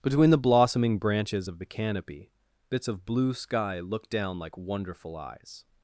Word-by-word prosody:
Between 150 +4 +6
the 160 - +8
blossoming 120 -3 +5
branches 105 -2 -1
of 90 -4 -10
the 95 - -11
canopy 100 -9 -6 0.4
bits 130 -1 -3
of 100 -6 -5
blue 130 +4 0
sky 105 -7 -3
looked 110 +5 -7
down 95 -6 -3
like 80 -1 -11
wonderful 90 -3 -8
eyes. 80 - -14
105 Hz, 165 wpm, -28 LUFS, 95-120 Hz, 0.4 s, the